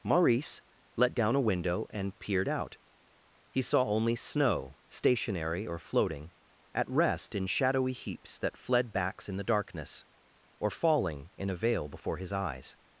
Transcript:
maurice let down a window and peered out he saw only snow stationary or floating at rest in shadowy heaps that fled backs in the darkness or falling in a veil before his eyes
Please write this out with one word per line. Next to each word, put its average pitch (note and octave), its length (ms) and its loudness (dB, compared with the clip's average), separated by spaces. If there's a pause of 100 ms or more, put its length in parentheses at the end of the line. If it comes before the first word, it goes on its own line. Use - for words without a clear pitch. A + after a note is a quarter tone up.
maurice C3+ 580 2 (360)
let B2 160 4
down A#2 220 2
a C#3 60 4
window F2+ 480 2
and G2 300 -6
peered F#2+ 280 0
out C3 300 -4 (720)
he C3+ 100 0
saw B2+ 220 4
only A2+ 320 2
snow F2+ 640 0 (100)
stationary F#2+ 800 0
or E2+ 100 -4
floating E2+ 540 -2 (420)
at A#2 160 -2
rest B2+ 460 0
in F#2+ 120 -2
shadowy C3 460 0
heaps - 460 -6
that - 180 -4
fled B2 340 0
backs F#2+ 360 -2
in F#2+ 100 -4
the G2+ 60 -4
darkness G2+ 640 -2 (540)
or G#2 100 0
falling F#2+ 680 0
in G2 120 -2
a F#2+ 60 0
veil F#2 340 0
before D#2 280 -4
his F2+ 140 -6
eyes E2+ 460 -4 (240)